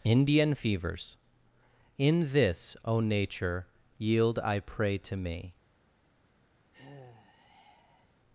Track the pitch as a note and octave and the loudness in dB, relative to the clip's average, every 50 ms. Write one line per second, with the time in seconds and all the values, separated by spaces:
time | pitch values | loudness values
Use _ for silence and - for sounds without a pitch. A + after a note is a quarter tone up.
0 | - G#2+ A2+ B2+ C#3 C#3 D3 D3+ D3+ D3+ C#3+ - - A2+ G2+ F2 E2+ E2 E2+ - | 4 4 4 6 6 4 4 4 4 2 0 -2 0 -2 -2 0 -2 -6 -6 -6
1 | - - - _ _ _ _ _ _ _ _ _ _ _ _ _ _ _ _ - | -12 -14 -16 _ _ _ _ _ _ _ _ _ _ _ _ _ _ _ _ 0
2 | C#3 D3 D#3+ F3 E3+ C#3 C3+ D3 B2 F#2+ E2+ - - - - - - A#2 A2+ A2+ | 2 4 4 4 2 2 2 4 4 4 2 0 -4 -6 -8 -8 -4 -2 0 0
3 | A2+ G#2+ G#2 G2+ G2 - - - F#2+ F2+ F2 F2+ F2+ _ _ _ _ _ _ _ | 2 2 2 0 0 -2 -4 -4 -4 -4 -4 -4 -8 _ _ _ _ _ _ _
4 | A2 G#2+ A2 A2+ A2+ A#2 A2+ A2+ - A2 G#2 G2+ - - - - G#2+ G2+ G2+ G2 | 0 0 2 4 2 2 0 -2 -2 -2 -2 -2 -4 -8 -4 -2 -2 -2 -2 -4
5 | - - G2+ F#2+ F#2 F2 E2 F2 F2+ F2+ - _ _ _ _ _ _ _ _ _ | -6 -8 -8 -6 -6 -6 -6 -8 -10 -14 -18 _ _ _ _ _ _ _ _ _
6 | _ _ _ _ _ _ _ _ _ _ _ _ _ _ _ - C3 C#3 C#3+ C#3 | _ _ _ _ _ _ _ _ _ _ _ _ _ _ _ -20 -20 -20 -20 -20
7 | B2+ B2 A#2 A2+ G#2 G2+ _ _ _ _ _ - _ - _ _ _ _ _ _ | -20 -20 -20 -20 _ _ _ _ _ _ _ -20 _ -20 _ _ _ _ _ _
8 | _ _ _ _ _ _ | _ _ _ _ _ _